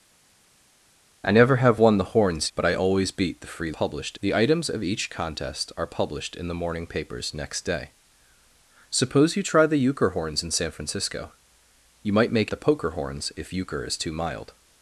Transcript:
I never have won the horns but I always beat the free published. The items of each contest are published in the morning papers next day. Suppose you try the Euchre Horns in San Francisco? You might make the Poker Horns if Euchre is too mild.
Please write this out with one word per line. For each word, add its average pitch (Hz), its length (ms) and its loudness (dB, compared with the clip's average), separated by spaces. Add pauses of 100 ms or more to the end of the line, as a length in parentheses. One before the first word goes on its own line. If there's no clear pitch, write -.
(1300)
I 98 40 2
never 123 260 8
have 120 240 4
won 110 200 8
the 92 120 -2
horns 95 420 2
but - 100 -2
I 87 120 2
always 95 340 2
beat - 320 -4
the - 60 -16
free 82 240 -8
published. 76 520 -6
The 98 120 0
items 147 360 2
of 110 140 -4
each 95 260 -4
contest 76 680 -8
are 90 120 -4
published - 480 -6
in 90 120 -8
the 87 60 -4
morning 85 320 -4
papers - 480 -8
next 71 320 -8
day. 82 240 -4 (1000)
Suppose 143 440 2
you 202 60 -2
try 160 240 4
the 156 120 0
Euchre 131 320 2
Horns 80 340 -4
in 82 80 -6
San 82 180 -2
Francisco? - 640 -8 (720)
You 101 100 0
might 113 180 6
make 110 200 2
the - 60 -4
Poker 147 340 0
Horns 71 460 -6
if - 180 -10
Euchre 80 320 -4
is - 100 -4
too - 160 -6
mild. 80 420 -8 (280)